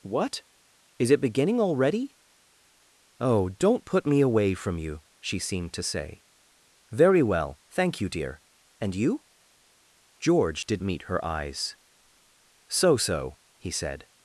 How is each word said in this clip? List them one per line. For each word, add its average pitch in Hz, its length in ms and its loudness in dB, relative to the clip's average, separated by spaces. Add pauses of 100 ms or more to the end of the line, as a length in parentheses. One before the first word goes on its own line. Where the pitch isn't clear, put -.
'What! 131 420 -4 (560)
is 123 120 2
it 139 100 6
beginning 139 380 0
already? 185 580 0 (1000)
Oh, 110 300 2
don't 202 360 2
put 185 200 0
me 143 160 4
away 110 320 4
from 90 240 -4
you!' 78 240 -8 (180)
she - 200 -6
seemed 87 340 -6
to 90 100 -8
say. 80 400 -8 (680)
"Very 165 320 6
well, 80 360 0 (100)
thank 185 320 -2
you, 95 80 -2
dear. 71 320 -8 (380)
And 98 160 -4
you?" 143 280 -2 (960)
George 123 460 0
did 98 160 -4
meet 92 220 -4
her 92 200 -4
eyes. 76 520 -6 (920)
"So 170 280 4
so," 71 420 -4 (200)
he 92 120 -10
said. 69 380 -8 (160)